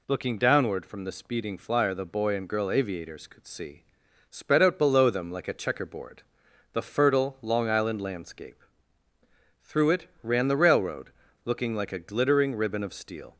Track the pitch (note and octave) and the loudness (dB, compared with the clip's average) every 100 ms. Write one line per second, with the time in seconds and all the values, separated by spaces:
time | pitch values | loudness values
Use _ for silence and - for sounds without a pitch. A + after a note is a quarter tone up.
0 | - C3+ C3 G#2+ B2 D3 B2 F#2+ - G2+ | -4 -4 -2 2 4 6 4 -2 -6 -8
1 | F#2+ - - A#2+ G#2+ F#2+ - A#2 G#2 F#2 | -8 -8 -6 -6 -4 -8 -2 0 0 -2
2 | F2+ G#2 G#2 G2+ F2+ G#2 G2 A#2 A2+ F2+ | -4 -2 0 -2 -4 -4 0 0 -2 -6
3 | D#2+ D#2 - - - - D#2+ - _ _ | -8 -14 -18 -20 -18 -12 -12 -12 _ _
4 | _ _ _ - - C#3+ F#3 - D3 C3 | _ _ _ -18 2 4 4 4 2 6
5 | C3 F#2+ F2 F2+ F#2+ - - - F2 D#2+ | 4 2 -6 -6 -8 -6 -6 -6 -8 -10
6 | B1+ - _ _ _ _ _ A2+ - - | -12 -16 _ _ _ _ _ -8 -4 2
7 | D3 C3 C3+ C3+ A2 A#2 A2+ A2 A2 A2 | 4 4 0 -6 0 0 2 2 0 -2
8 | G2 F2+ E2 - C#2+ - _ _ _ _ | -4 -8 -12 -14 -16 -16 _ _ _ _
9 | _ _ _ _ _ _ - D3+ D3+ F3+ | _ _ _ _ _ _ -4 2 2 2
10 | - _ A2+ A#2+ C3+ C#3 E3+ C3 F#2 D2 | -4 _ -2 0 2 4 6 6 2 -6
11 | - _ _ _ - A#2+ A#2+ A2 G2+ F#2 | -14 _ _ _ -4 -2 -2 -2 -4 -6
12 | E2 G#2+ B2+ C#3+ C#3 A2+ G#2+ G2+ G2+ - | -6 -2 2 2 2 0 -2 -2 -6 -8
13 | - E2 B1 | -12 -12 -12